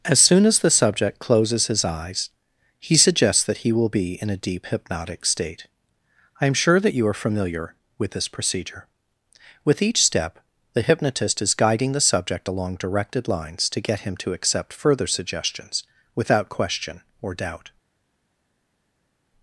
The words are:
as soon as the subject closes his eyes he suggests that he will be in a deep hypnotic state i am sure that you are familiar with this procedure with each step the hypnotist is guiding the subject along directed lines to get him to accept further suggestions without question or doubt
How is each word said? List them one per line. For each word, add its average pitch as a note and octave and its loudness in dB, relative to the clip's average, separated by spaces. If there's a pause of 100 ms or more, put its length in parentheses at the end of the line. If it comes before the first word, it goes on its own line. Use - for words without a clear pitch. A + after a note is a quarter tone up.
as - 4
soon G3 8
as A3 4
the E3+ 4
subject G#2 2
closes A2 2
his G#2+ 0
eyes E2 -6 (480)
he - 0
suggests D3+ 4
that - -2
he A#2 0
will A2+ 2
be F2+ -2
in G#2+ -4
a F#2+ -2
deep F2+ -6
hypnotic E2+ -8
state - -4 (760)
i C#3 2
am C#3 2
sure E3+ 4
that G3 0
you A#2 2
are G#2 0
familiar F#2 -4 (240)
with G2+ -4
this - -6
procedure - -6 (760)
with D3 2
each G#3 2
step - -2 (340)
the B2 0
hypnotist C#3 0
is G2+ 0
guiding A2+ 0
the C#3 -2
subject - 0
along F#2 -4
directed G2+ -4
lines E2 -4
to A2+ -6
get G#2+ -2
him F#2+ -8
to - -6
accept - -4
further C3 0
suggestions - -8 (320)
without A2 0
question - -6 (200)
or F#2+ -8
doubt E2+ -10 (1700)